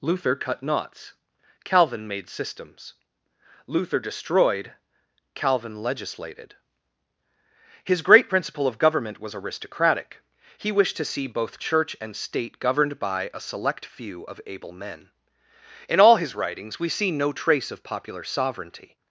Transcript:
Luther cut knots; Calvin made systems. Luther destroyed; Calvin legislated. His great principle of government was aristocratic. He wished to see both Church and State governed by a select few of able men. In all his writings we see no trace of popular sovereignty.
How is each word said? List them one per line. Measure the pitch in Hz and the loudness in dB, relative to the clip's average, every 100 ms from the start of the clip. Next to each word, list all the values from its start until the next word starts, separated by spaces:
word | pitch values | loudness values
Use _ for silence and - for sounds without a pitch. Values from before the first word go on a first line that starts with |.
Luther | 135 180 131 | -2 0 0
cut | 135 - 127 | -2 -2 -4
knots; | 139 139 80 - - _ _ _ _ _ | -2 -2 -4 -14 -20 _ _ _ _ _
Calvin | - 185 160 113 107 | 2 4 4 2 -6
made | 101 95 | -8 -8
systems. | - 135 - 80 - - _ _ _ _ _ _ - - | -10 -10 -10 -16 -16 -20 _ _ _ _ _ _ -20 -4
Luther | 160 185 135 | -4 0 -2
destroyed; | 107 - - 180 139 98 - - _ _ _ _ _ | -2 -10 0 4 4 2 -6 -18 _ _ _ _ _
Calvin | - 139 131 113 107 | -2 0 0 -2 -6
legislated. | 113 131 98 - 82 76 - - _ _ _ _ _ _ _ _ _ _ - - | -4 -4 -8 -10 -10 -12 -18 -20 _ _ _ _ _ _ _ _ _ _ -20 -16
His | - 180 | -2 0
great | 156 220 - | 8 8 8
principle | 185 - - | -2 -2 -2
of | 135 113 | -2 4
government | 156 156 113 101 | 4 4 -4 -8
was | 104 | -10
aristocratic. | 101 95 - 113 - 165 113 - - _ _ - - | -8 -8 -10 -14 0 2 2 -6 -20 _ _ -20 -8
He | 208 | 0
wished | 202 190 - | 2 2 0
to | |
see | 151 - 135 | -6 -4 -4
both | 110 113 - | -4 -4 -6
Church | - 160 151 - | 0 0 0 -6
and | 110 | -10
State | 101 - 139 117 _ | -10 -6 -6 -6 _
governed | 123 131 147 143 | 0 2 0 0
by | 101 95 95 | -2 -2 -4
a | 110 | -8
select | - 104 123 151 | -10 -4 -4 -4
few | - - 110 90 | -14 -12 -10 -10
of | - 92 - | -10 -12 -12
able | 98 87 | -10 -12
men. | 90 101 80 82 _ _ _ _ _ - - - | -12 -12 -12 -18 _ _ _ _ _ -20 -20 0
In | 165 | 8
all | 214 | 10
his | 214 156 | 10 4
writings | - 90 87 107 - | -2 -4 -4 -10 -4
we | 165 | -4
see | - 202 | -2 -2
no | 151 147 | 0 0
trace | 143 - 151 - | 0 2 2 2
of | 104 | -12
popular | - 104 - 92 | -6 -8 -6 -10
sovereignty. | 82 - 131 110 85 - - _ _ | -6 -2 -2 -4 -12 -14 -20 _ _